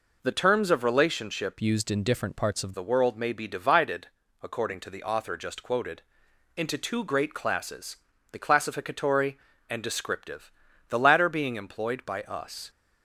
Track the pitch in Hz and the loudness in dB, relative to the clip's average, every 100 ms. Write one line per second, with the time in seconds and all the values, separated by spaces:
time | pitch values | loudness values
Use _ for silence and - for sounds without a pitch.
0 | _ _ 127 - 185 214 196 147 120 123 | _ _ -4 2 4 4 4 2 4 4
1 | 165 - 107 - - - 110 110 - 104 | 4 2 -6 -4 -6 0 0 2 0 0
2 | 101 120 104 - 107 - 98 95 90 127 | 2 0 -2 -2 -2 -2 -6 -8 0 4
3 | 127 110 117 107 107 92 98 165 135 87 | 2 2 -4 -4 -6 -2 4 6 4 -4
4 | - _ _ _ - - 107 92 - 95 | -10 _ _ _ -10 -4 -4 -4 -10 -10
5 | 98 110 107 85 90 - - 123 92 82 | -2 -2 -2 -8 -8 -10 -4 -4 -4 -10
6 | _ _ _ _ _ - 160 147 - 240 | _ _ _ _ _ -6 -4 -4 -4 -4
7 | 208 139 151 - 117 90 - 69 - - | 0 0 0 -2 -2 -2 -4 -12 -14 -16
8 | _ _ _ - - 147 151 143 139 135 | _ _ _ -14 4 4 4 -6 -8 -4
9 | 143 139 139 135 _ _ _ 117 110 - | 2 2 0 -4 _ _ _ -6 -4 -6
10 | - 92 - 73 - _ _ _ _ 120 | -4 -6 -6 -14 -14 _ _ _ _ 4
11 | 135 160 175 156 139 113 98 - 110 127 | 6 6 4 0 -4 -6 -10 -6 -4 -4
12 | - 98 - 95 - - - _ _ _ | -6 -8 -6 -10 -10 -14 -16 _ _ _